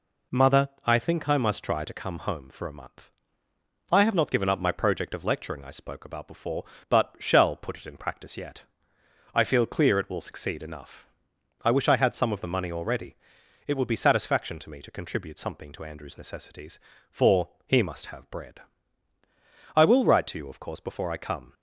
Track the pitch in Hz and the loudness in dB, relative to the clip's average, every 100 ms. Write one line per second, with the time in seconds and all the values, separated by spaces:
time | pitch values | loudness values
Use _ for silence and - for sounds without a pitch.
0 | _ _ _ 127 131 139 139 _ - 117 | _ _ _ 4 6 6 2 _ 2 2
1 | - 170 - 143 113 - - 78 78 - | 2 -2 2 2 2 0 -4 -4 -4 -6
2 | 95 87 - 80 65 - 82 73 65 - | -6 -4 -4 -6 -8 -10 -10 -10 -16 -20
3 | - _ _ _ _ _ _ _ _ 185 | -20 _ _ _ _ _ _ _ _ 4
4 | 214 196 151 117 95 95 90 - 107 95 | 4 2 0 0 2 2 0 0 0 0
5 | 92 85 90 139 - 73 67 - - 71 | -4 -4 -2 -4 -4 -10 -10 -12 -12 -12
6 | - 78 - - 87 82 - - _ 113 | -10 -12 -12 -10 -6 -6 -8 -20 _ 2
7 | - - - 151 92 76 - - 78 71 | 2 -6 4 6 6 0 -8 -10 -14 -8
8 | - - - - 85 - _ _ _ _ | -8 -8 -12 -10 -12 -14 _ _ _ _
9 | _ _ _ 117 113 127 113 - 143 98 | _ _ _ 0 2 2 2 4 4 4
10 | 95 90 - - - 78 80 76 65 - | 0 -6 -8 -6 -6 -6 -10 -12 -14 -20
11 | _ _ _ _ _ _ 117 131 143 127 | _ _ _ _ _ _ 0 2 4 4
12 | 127 - 120 104 87 92 90 85 87 123 | 2 2 -2 -2 -2 -4 -2 -4 -4 -4
13 | 90 _ _ _ _ _ - 139 117 117 | -6 _ _ _ _ _ -4 -2 0 2
14 | 147 117 - 135 - 82 - 71 - - | 4 2 0 -2 -2 -10 -12 -14 -12 -10
15 | 87 110 - 78 110 90 76 - 78 76 | -6 -6 -8 -8 -8 -8 -16 -12 -12 -12
16 | 73 - - 80 - - 78 - _ - | -14 -14 -12 -12 -12 -14 -14 -16 _ -20
17 | _ - 123 95 85 _ _ 131 90 73 | _ 2 4 4 0 _ _ 2 2 -6
18 | - 67 - 85 65 - - _ _ _ | -14 -14 -12 -12 -12 -18 -20 _ _ _
19 | _ _ _ _ _ _ - - 160 262 | _ _ _ _ _ _ -2 4 6 6
20 | 202 104 - 85 69 67 - 80 - - | 6 4 2 -8 -10 -10 -10 -8 -8 -6
21 | 90 82 - 80 62 _ | -4 -4 -4 -6 -8 _